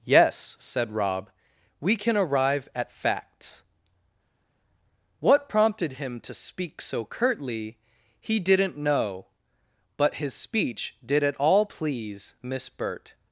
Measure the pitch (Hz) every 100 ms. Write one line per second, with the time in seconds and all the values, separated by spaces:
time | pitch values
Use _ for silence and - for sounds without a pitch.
0 | 117 143 139 - - - - 127 117 107
1 | 98 92 98 _ _ _ _ _ 160 226
2 | 233 214 170 135 135 143 - 123 120 -
3 | 117 98 - _ - - _ _ _ _
4 | _ _ _ _ _ _ _ _ _ _
5 | _ _ 160 220 - 214 220 - 156 131
6 | 135 120 - - - - 175 - - 123
7 | 110 - 254 233 135 113 110 - _ _
8 | _ _ - 220 180 190 196 143 147 143
9 | 107 95 - _ _ _ _ _ _ -
10 | 147 - 143 - - 220 147 110 - _
11 | 120 143 143 143 147 196 208 - 156 127
12 | 107 101 - - 123 131 - - 107 90
13 | - _ _